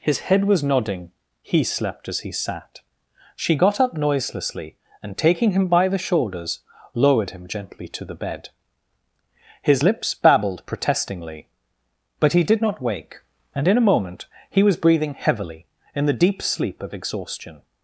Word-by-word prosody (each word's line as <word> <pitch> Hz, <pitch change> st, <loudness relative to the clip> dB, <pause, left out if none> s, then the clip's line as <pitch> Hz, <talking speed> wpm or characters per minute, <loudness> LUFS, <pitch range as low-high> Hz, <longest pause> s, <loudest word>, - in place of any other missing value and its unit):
His 150 Hz, +4 st, -1 dB
head 195 Hz, +1 st, +5 dB
was 200 Hz, -6 st, +3 dB
nodding. 110 Hz, -11 st, -1 dB, 0.3 s
He -, -, +2 dB
slept -, -, -4 dB
as -, -, -3 dB
he -, -, -9 dB
sat. -, -, -6 dB, 0.6 s
She 165 Hz, -, +1 dB
got 195 Hz, +7 st, +3 dB
up 255 Hz, -5 st, +2 dB
noiselessly 145 Hz, -4 st, -3 dB, 0.3 s
and 100 Hz, -2 st, -9 dB
taking 175 Hz, -, +3 dB
him 190 Hz, 0 st, +2 dB
by 175 Hz, +1 st, +4 dB
the 195 Hz, +1 st, -1 dB
shoulders 95 Hz, -, -2 dB, 0.4 s
lowered 120 Hz, -6 st, +3 dB
him 90 Hz, -2 st, -14 dB
gently 100 Hz, 0 st, -9 dB
to -, -, -8 dB
the -, -, -10 dB
bed. -, -, -8 dB, 1.1 s
His 140 Hz, -2 st, +3 dB
lips 205 Hz, +8 st, +2 dB
babbled 100 Hz, -4 st, +4 dB
protestingly, 80 Hz, -5 st, -4 dB, 0.7 s
but 150 Hz, -, +4 dB
he 175 Hz, 0 st, +4 dB
did 220 Hz, +3 st, +2 dB
not 215 Hz, -, -1 dB
wake, 115 Hz, -5 st, -4 dB, 0.4 s
and 140 Hz, +4 st, -1 dB
in 200 Hz, +5 st, +5 dB
a 230 Hz, -5 st, +5 dB
moment 90 Hz, -, -1 dB, 0.2 s
he 195 Hz, -, +4 dB
was 200 Hz, -5 st, +4 dB
breathing 155 Hz, -3 st, +3 dB
heavily 85 Hz, -10 st, -3 dB, 0.3 s
in 145 Hz, 0 st, 0 dB
the 145 Hz, -, +3 dB
deep 185 Hz, +5 st, +2 dB
sleep -, -, -2 dB
of -, -, -8 dB
exhaustion. -, -, -7 dB
145 Hz, 160 wpm, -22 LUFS, -, 1.1 s, head